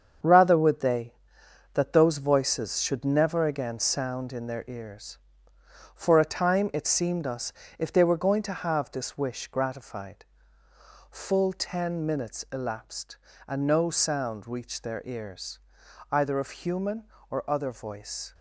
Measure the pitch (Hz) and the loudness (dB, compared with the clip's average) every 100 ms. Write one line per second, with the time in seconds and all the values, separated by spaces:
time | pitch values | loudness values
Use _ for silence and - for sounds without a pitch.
0 | _ - 156 180 185 165 156 147 131 123 | _ -4 6 8 8 6 6 2 0 -2
1 | 117 _ _ - - - _ - 139 160 | -4 _ _ -20 -20 -20 _ -2 4 6
2 | 165 147 139 143 131 - 104 - - 131 | 6 4 4 4 4 -4 -4 -6 -4 -2
3 | 139 147 156 170 156 143 120 117 - - | 2 2 2 2 0 -2 -6 -2 -2 -2
4 | 131 127 127 123 117 117 - 120 110 101 | -4 -6 -6 -8 -6 -8 -8 -10 -12 -14
5 | - - _ _ _ _ _ - - - | -16 -20 _ _ _ _ _ -20 -20 -4
6 | - 160 151 - 180 190 202 156 - - | 6 6 6 0 2 2 0 -2 -2 -2
7 | 175 175 139 120 - - - - 160 185 | 0 -2 -4 -6 -10 -12 -20 -8 0 4
8 | 175 165 190 208 208 180 175 156 135 135 | 4 4 2 0 -2 -6 -2 -2 -2 -8
9 | - - 139 - - 131 131 131 - 104 | -10 -4 -6 -6 -6 -2 -2 -4 -12 -12
10 | 98 - - _ _ _ _ _ - - | -12 -16 -20 _ _ _ _ _ -20 -20
11 | - - - 190 190 190 - 180 175 170 | -20 -16 -2 0 0 -2 -8 -4 -4 -2
12 | 156 151 113 - - 131 123 110 - - | -2 -2 -4 -10 -10 -6 -4 -6 -10 -16
13 | - - _ - - 139 143 156 170 - | -14 -20 _ -20 -6 -2 2 2 2 0
14 | - 143 123 107 104 123 120 - 117 113 | -2 -2 -4 -6 -8 -8 -8 -10 -6 -8
15 | - 120 104 90 - - _ _ - - | -6 -8 -8 -10 -14 -14 _ _ -20 -20
16 | - 143 143 135 135 - 175 180 196 220 | -2 0 0 0 -4 -6 -4 -2 -4 -6
17 | 214 - _ 135 - 147 139 113 110 104 | -12 -20 _ -6 -2 -2 -4 -8 -12 -12
18 | 104 - - _ | -12 -12 -12 _